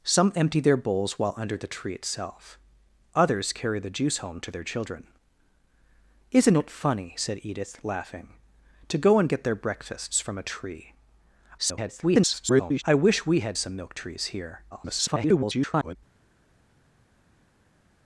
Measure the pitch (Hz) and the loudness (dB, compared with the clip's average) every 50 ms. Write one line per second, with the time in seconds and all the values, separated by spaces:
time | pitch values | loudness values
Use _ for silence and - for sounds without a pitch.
0 | _ - - 175 180 202 190 175 156 156 160 156 135 143 139 127 - 113 98 95 | _ 4 4 4 4 4 4 2 0 2 2 4 4 4 4 4 2 0 0 0
1 | 101 98 - - 107 101 - 110 113 104 107 95 - 98 - - - 101 90 - | 0 -2 -2 -2 -2 -2 -2 -4 -6 -6 -6 -6 -6 -10 -10 -8 -8 -8 -8 -6
2 | - - - - 95 87 - - - - - - _ _ _ _ _ _ _ _ | -6 -8 -6 -6 -8 -10 -10 -16 -20 -20 -20 -20 _ _ _ _ _ _ _ _
3 | _ _ _ 151 170 165 120 98 98 - - - - 113 107 104 95 98 95 - | _ _ _ 4 4 4 4 -2 -2 -4 -6 -4 -4 -4 -4 -4 -6 -6 -4 -2
4 | 127 147 - - - 90 82 85 - - - 87 82 - - 120 110 - 92 - | -2 -2 -2 -4 -6 -10 -10 -10 -12 -10 -10 -10 -10 -6 -6 -6 -6 -6 -8 -12
5 | - _ _ _ _ _ _ _ _ _ _ _ _ _ _ _ _ _ _ _ | -12 _ _ _ _ _ _ _ _ _ _ _ _ _ _ _ _ _ _ _
6 | _ _ _ _ _ _ - 254 254 247 180 151 - - - - - 147 123 101 | _ _ _ _ _ _ 4 6 6 8 6 4 2 0 -12 -4 -2 -2 -2 -2
7 | 90 85 - - - - 104 98 - 107 98 101 101 - - - - 107 98 90 | -6 -10 -8 -6 -4 -4 -6 -6 -8 -10 -8 -8 -8 -10 -10 -10 -8 -6 -6 -6
8 | - - - 87 - - - _ _ _ _ _ _ _ _ _ - _ - 156 | -8 -10 -14 -16 -16 -18 -20 _ _ _ _ _ _ _ _ _ -8 _ -4 2
9 | 143 196 208 220 180 139 143 - - 123 110 101 - 113 98 - - - - - | 4 6 6 6 4 2 0 -2 -2 -4 -4 -2 -4 -6 -6 -6 -10 -14 -12 -12
10 | - - - - - - 101 95 92 - - - - 95 82 78 - - _ _ | -10 -4 -2 -2 -2 -2 -8 -8 -8 -8 -10 -8 -10 -10 -12 -12 -16 -20 _ _
11 | _ _ _ _ _ _ _ _ _ _ - _ - - 90 110 110 98 - - | _ _ _ _ _ _ _ _ _ _ -10 _ -4 -4 -2 -4 -6 -6 -6 -2
12 | - 170 180 220 175 - - - - - 127 131 - 85 139 131 - - 151 139 | 0 4 4 6 4 4 0 -4 0 4 4 4 4 2 -4 -2 2 4 4 6
13 | 151 220 214 - - 156 170 156 104 113 98 - - 95 95 95 87 - - - | 6 4 4 4 0 2 2 2 0 -2 -4 -4 -4 -4 -6 -8 -10 -10 -12 -12
14 | - 92 80 - - - - 98 85 82 82 - - - - - - - - - | -10 -10 -8 -8 -8 -6 -6 -8 -8 -8 -12 -16 -18 -18 -18 -12 -10 -8 -4 -2
15 | - - - - - 160 196 147 127 107 - 123 143 - - 156 - - - - | -2 0 0 0 4 4 4 4 4 0 0 0 0 0 0 -2 -2 -2 -8 -14
16 | - _ _ _ _ _ _ _ _ _ _ _ _ _ _ _ _ _ _ _ | -18 _ _ _ _ _ _ _ _ _ _ _ _ _ _ _ _ _ _ _
17 | _ _ _ _ _ _ _ _ _ _ _ _ _ _ _ _ _ _ _ _ | _ _ _ _ _ _ _ _ _ _ _ _ _ _ _ _ _ _ _ _
18 | _ | _